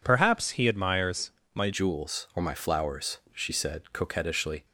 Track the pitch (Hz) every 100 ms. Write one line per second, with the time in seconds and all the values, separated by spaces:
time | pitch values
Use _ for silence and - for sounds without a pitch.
0 | - 127 208 233 - - 120 101 95 92
1 | 92 90 - _ _ - 101 95 95 76
2 | 78 - - - 85 80 - 78 76 67
3 | - - _ - - - - 78 - -
4 | 90 - 82 78 78 78 _